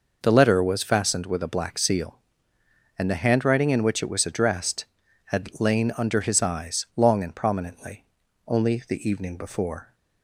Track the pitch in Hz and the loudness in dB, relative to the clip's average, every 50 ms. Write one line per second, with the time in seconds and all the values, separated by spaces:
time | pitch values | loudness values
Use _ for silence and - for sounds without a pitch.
0 | _ _ _ _ - 117 110 131 139 123 95 92 92 92 95 101 - - 113 104 | _ _ _ _ 2 6 6 8 8 6 6 4 2 0 -2 -4 -2 0 0 0
1 | 98 - - 90 90 95 92 90 87 80 - 87 85 85 - - - - 98 90 | 0 -2 -4 -4 -4 -4 -4 -4 -4 -4 -4 -6 -6 -6 -6 -4 -2 0 0 -2
2 | 80 82 _ _ _ _ _ _ _ _ _ _ _ _ _ _ _ _ _ - | -2 -8 _ _ _ _ _ _ _ _ _ _ _ _ _ _ _ _ _ -4
3 | 95 95 95 82 98 120 120 127 - 135 131 135 147 147 135 120 110 110 107 - | -4 -2 -2 0 2 4 4 4 4 2 2 2 2 0 0 2 2 0 0 -2
4 | 113 - 95 98 - 85 - - 113 117 98 90 - - - - - _ _ _ | -6 -4 -2 -2 -2 -2 0 0 0 0 0 -2 -6 -8 -8 -8 -12 _ _ _
5 | _ _ _ _ _ - - 95 92 - - - 110 107 110 113 113 117 - - | _ _ _ _ _ -4 -4 -4 -4 -6 -6 0 0 2 2 2 0 -2 -2 -2
6 | 117 110 117 107 101 - 104 - 113 90 85 80 85 82 - - - _ _ - | -2 0 0 0 0 0 0 0 0 0 -2 -6 -8 -8 -8 -8 -8 _ _ 4
7 | 117 117 110 101 92 82 - - - 110 101 95 87 87 87 - - 90 101 - | 6 6 6 4 -2 -6 -6 -2 -2 0 0 0 -4 -8 -12 -14 -14 -14 -14 -14
8 | _ _ _ _ _ _ _ _ _ - 117 113 110 117 117 117 - - - - | _ _ _ _ _ _ _ _ _ -2 0 0 2 0 0 -2 -4 -6 -8 -4
9 | - 110 101 95 95 87 87 90 95 - - - 95 85 78 - - _ _ _ | -2 -4 -4 -2 -4 -8 -8 -10 -12 -8 -4 -4 -4 -4 -4 -10 -14 _ _ _
10 | _ _ _ _ | _ _ _ _